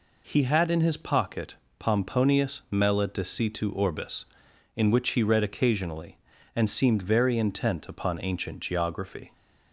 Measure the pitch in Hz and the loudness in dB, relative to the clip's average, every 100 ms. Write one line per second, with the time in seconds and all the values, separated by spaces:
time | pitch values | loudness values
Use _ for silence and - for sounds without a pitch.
0 | _ _ - 151 127 151 170 170 165 156 | _ _ -2 0 2 2 2 2 2 0
1 | - 139 98 - 80 - _ _ - 104 | 0 0 0 -8 -10 -14 _ _ 0 0
2 | 98 127 131 139 139 - _ 101 101 104 | 0 2 4 4 0 -6 _ 2 2 2
3 | 101 98 92 - 110 107 104 98 98 78 | 0 -2 -4 -2 -4 -2 -4 0 0 -2
4 | - - - _ _ _ _ - 107 120 | -8 -10 -12 _ _ _ _ 0 2 2
5 | - 127 107 110 104 - 127 101 90 80 | 2 0 2 2 2 0 0 0 -4 -6
6 | 87 - _ _ _ - 110 - 131 107 | -12 -18 _ _ _ -2 0 2 2 2
7 | 92 110 127 117 107 95 117 85 - - | 2 2 2 2 -2 0 -2 -2 -6 -4
8 | 92 87 92 92 - 85 - 87 85 82 | -4 -2 -4 -4 -6 -8 -4 -2 -2 -4
9 | 95 - - _ _ _ _ | -10 -12 -16 _ _ _ _